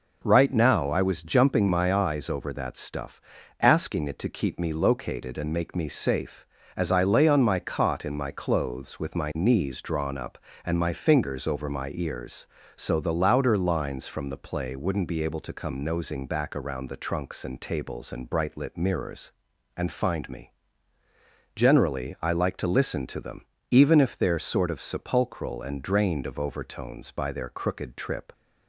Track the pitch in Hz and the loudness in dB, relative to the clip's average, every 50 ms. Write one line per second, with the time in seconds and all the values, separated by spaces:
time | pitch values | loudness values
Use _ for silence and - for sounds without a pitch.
0 | _ _ _ _ - 107 104 123 139 139 147 107 113 131 117 87 71 69 73 90 | _ _ _ _ 2 6 6 6 6 6 4 4 4 6 4 4 2 2 2 2
1 | 95 95 90 - - 78 - 123 131 139 - 127 101 98 87 85 90 92 95 101 | 2 2 0 -2 -4 0 4 4 4 4 4 2 2 4 2 2 2 2 2 2
2 | 98 82 76 76 69 - 78 71 69 78 65 67 65 62 - - - - - 65 | 2 0 0 -2 -4 -4 -6 -4 -4 -6 -6 -4 -6 -8 -8 -10 -14 -10 -8 -8
3 | 57 53 - _ _ - - - - - _ _ - 120 147 170 - - - 90 | -10 -10 -14 _ _ -20 -20 -20 -20 -20 _ _ 6 6 6 6 2 -2 -2 -2
4 | 76 71 71 - - 90 - - - 95 - - 87 82 78 80 90 107 123 123 | -2 -2 -4 -4 -6 -8 -4 -2 -2 -2 0 0 -2 -2 0 2 4 2 2 2
5 | - - 67 60 58 64 64 78 76 78 80 85 85 - - 90 80 73 - - | -2 -6 -6 -4 -6 -6 -6 -4 -4 -2 0 -2 -2 -2 -2 -4 -4 -4 -6 -2
6 | - 127 110 80 78 - - - - _ _ _ _ - - - 92 82 101 90 | -2 0 0 0 -4 -8 -14 -20 -20 _ _ _ _ -14 -4 -4 0 2 2 2
7 | 92 98 104 127 156 156 147 143 127 110 98 90 - - - - 123 92 71 - | 4 4 4 4 6 4 4 4 4 4 2 0 -2 -6 -2 0 0 0 0 -2
8 | - 76 73 73 71 69 - - - - 117 87 71 64 62 65 67 - - - | -4 -4 -4 -4 -4 -6 -8 -8 -2 0 0 2 0 -2 -4 -8 -10 -12 -8 -6
9 | 82 78 - 85 76 76 - 80 90 117 127 98 73 67 64 - - - 82 73 | -6 -2 -2 -2 -2 -2 -2 2 4 4 4 4 2 -2 -6 -8 -4 -2 -2 -2
10 | 71 69 69 65 62 58 _ - _ - - - - 90 87 85 85 87 85 - | -2 -2 -4 -6 -8 -10 _ -16 _ -20 -20 -10 -4 -2 0 0 0 0 -2 0
11 | - - 156 135 - 69 67 65 - 82 73 69 73 73 71 67 67 69 71 - | 4 4 4 6 4 2 -4 -4 -2 -2 -2 -2 -4 -4 -4 -4 -6 -6 -4 -4
12 | 87 78 65 60 60 57 - - - _ _ - - - _ - - - 85 80 | -4 -4 -4 -6 -8 -10 -14 -16 -16 _ _ -20 -20 -20 _ -10 -2 0 0 0
13 | 76 85 82 85 92 98 113 135 127 127 110 98 90 90 85 80 73 69 69 65 | 0 0 0 2 4 4 4 4 4 2 2 2 2 2 0 0 0 -2 -4 -6
14 | - - - - 69 69 67 - - - - 76 65 64 65 67 73 92 95 101 | -8 -8 -8 -6 -6 -6 -8 -8 -8 -6 -4 -4 -4 -4 -6 -4 -4 -2 0 0
15 | 90 73 85 80 78 80 78 78 - - 76 - - 78 67 67 71 80 82 85 | -2 -2 -2 -2 -2 -2 -4 -4 -8 -8 -10 -6 -6 -6 -4 -4 -2 -2 -2 -2
16 | 82 - 76 67 67 67 78 78 76 - - 73 65 69 67 65 67 60 65 - | -2 -4 -6 -6 -4 -4 -4 -4 -4 -4 -6 -6 -6 -6 -6 -6 -6 -8 -10 -8
17 | - - 98 78 73 69 - - - 71 64 - - - 87 78 69 - 62 60 | -6 -4 -4 -4 -4 -8 -10 -10 -8 -8 -8 -8 -6 -4 -4 -4 -4 -6 -8 -10
18 | 60 - - 62 64 - - 82 80 76 - 73 71 67 _ - 87 95 92 71 | -8 -8 -8 -8 -6 -2 0 0 0 -2 -4 -6 -8 -6 _ 0 0 0 0 0
19 | 57 50 50 - - - _ _ _ _ _ _ _ _ _ - 90 85 - - | -4 -6 -10 -12 -14 -16 _ _ _ _ _ _ _ _ _ -4 -4 -4 -2 -2
20 | - 92 85 80 69 - 65 57 55 _ _ _ _ _ _ _ _ _ _ _ | -2 0 0 -2 -4 -8 -10 -14 -14 _ _ _ _ _ _ _ _ _ _ _
21 | _ _ _ _ _ _ _ _ _ _ _ 107 113 127 151 139 95 78 69 65 | _ _ _ _ _ _ _ _ _ _ _ 4 6 8 8 8 6 4 0 -4
22 | 62 71 85 _ - 82 85 85 90 92 - - - 87 92 123 135 - - 73 | -6 -6 -8 _ 0 0 2 2 2 0 0 -2 -2 2 2 2 2 2 -2 -4
23 | 64 - - 78 - 60 53 50 - _ _ _ _ _ 123 127 143 139 165 151 | -4 -4 -8 -8 -8 -8 -12 -12 -16 _ _ _ _ _ 6 6 8 8 8 6
24 | 139 - - _ 107 90 85 78 - - - 104 92 80 78 73 - - - - | 6 4 2 _ 2 2 2 0 -2 -2 0 0 0 0 -2 -6 -6 -6 -6 -6
25 | _ - - 123 127 - - - 71 65 60 60 58 69 71 67 67 - 98 104 | _ 0 0 0 0 0 -4 -8 -6 -6 -6 -6 -6 -6 -6 -6 -2 0 2 2
26 | 107 95 82 73 62 71 67 78 73 73 64 73 67 - - - 65 58 57 58 | 2 2 0 0 -4 -4 -4 -4 -4 -4 -4 -6 -8 -8 -10 -10 -10 -10 -10 -12
27 | 57 - _ - 71 71 69 69 64 62 _ - - 104 - - 73 64 60 - | -14 -10 _ -6 -4 -4 -4 -6 -8 -8 _ -4 -4 -4 -4 -4 -10 -10 -10 -12
28 | - - 80 55 - - - _ _ _ _ _ _ | -6 -6 -6 -6 -6 -14 -20 _ _ _ _ _ _